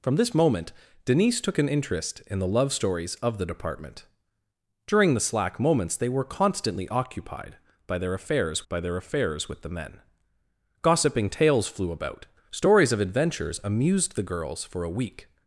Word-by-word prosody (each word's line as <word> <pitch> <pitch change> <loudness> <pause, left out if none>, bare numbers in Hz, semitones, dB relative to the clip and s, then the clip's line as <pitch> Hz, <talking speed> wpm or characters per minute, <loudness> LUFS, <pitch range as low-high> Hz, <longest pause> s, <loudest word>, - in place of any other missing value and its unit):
From 130 +1 +1
this 235 +5 +2
moment 150 - +3 0.3
Denise 225 - +4
took 195 - -3
an 145 -2 +3
interest 145 0 -2
in 95 - -5
the 95 - -1
love 125 +8 +2
stories 90 -9 -2
of 120 -2 -3
the 90 - -3
department. 85 -1 -9 0.8
During 205 -7 +6
the 120 - +1
slack - - -1
moments 85 - +2
they 120 - -1
were 135 +2 0
constantly 195 - -1
occupied 130 +1 -6 0.3
by 90 - -3
their 90 0 -3
affairs - - -2
by 85 - -4
their 90 0 -4
affairs - - -3
with - - -12
the - - -10
men. - - -10 0.8
Gossiping 150 - +3
tales 155 -2 +4
flew 90 -4 -5
about, 85 - -8 0.2
stories 190 - +6
of 115 - +1
adventures 105 - -1
amused 160 - +1
the 105 - -1
girls 85 -3 -6
for 90 - -7
a 85 - -5
week. 120 -2 -6
125 Hz, 170 wpm, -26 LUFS, -, 0.8 s, During